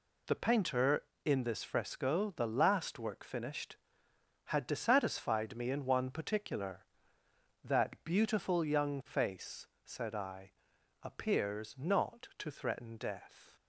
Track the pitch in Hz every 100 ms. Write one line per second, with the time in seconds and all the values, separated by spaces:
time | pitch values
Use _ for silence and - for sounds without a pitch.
0 | _ _ - 143 - 233 180 123 131 147
1 | _ _ - 135 120 110 - 123 - -
2 | 135 165 208 - 113 113 170 196 - -
3 | 113 98 - 120 120 - - - _ _
4 | _ _ _ _ - 151 127 147 - 262
5 | 262 - - 110 110 117 120 143 131 127
6 | 127 147 - 208 - 113 98 90 _ _
7 | _ _ _ _ _ _ - 135 110 -
8 | - 180 220 214 - 175 156 147 147 143
9 | - - 113 95 - - - _ - -
10 | 113 107 95 95 95 _ _ _ _ _
11 | - - 214 165 101 104 110 - 156 196
12 | 98 240 - - 156 - 127 107 117 113
13 | 113 95 - - - -